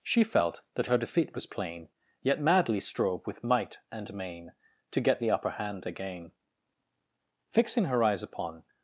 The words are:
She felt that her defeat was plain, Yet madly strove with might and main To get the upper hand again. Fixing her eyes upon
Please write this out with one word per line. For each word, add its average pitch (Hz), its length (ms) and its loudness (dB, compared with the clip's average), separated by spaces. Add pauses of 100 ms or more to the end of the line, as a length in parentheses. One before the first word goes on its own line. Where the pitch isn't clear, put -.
She - 200 4
felt 85 400 2 (120)
that 120 120 -2
her 123 100 2
defeat 123 360 0
was - 120 -6
plain, 85 440 -8 (340)
Yet 135 160 2
madly 143 400 4
strove 95 460 -2
with - 180 -8
might 117 360 0 (100)
and 104 240 -8
main 87 400 -10 (380)
To 131 100 0
get 127 180 2
the 113 100 2
upper 101 220 0
hand 104 340 -8
again. 90 460 -8 (1160)
Fixing 226 340 2
her 127 180 2
eyes 107 220 2
upon 82 400 -8 (200)